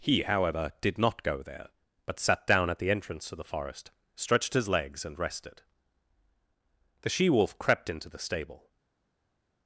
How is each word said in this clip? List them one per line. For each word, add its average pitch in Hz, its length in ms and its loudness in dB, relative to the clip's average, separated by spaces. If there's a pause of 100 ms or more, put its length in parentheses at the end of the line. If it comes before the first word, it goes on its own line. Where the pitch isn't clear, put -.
He, 117 220 0
however, 82 480 0 (100)
did 98 160 0
not 110 240 0
go 69 220 -4
there, - 260 -14 (380)
but - 120 -8
sat - 280 0
down 92 240 6
at 85 80 -2
the 90 100 0
entrance 95 400 -4
to - 60 -10
the 80 80 -12
forest, - 480 -8 (240)
stretched - 400 0
his 120 120 2
legs 76 380 -2
and 76 120 -8
rested. - 440 -6 (1400)
The - 80 -2
she 185 200 4
wolf 110 300 4
crept - 300 2
into 82 200 -8
the - 100 -14
stable. 76 520 -8 (920)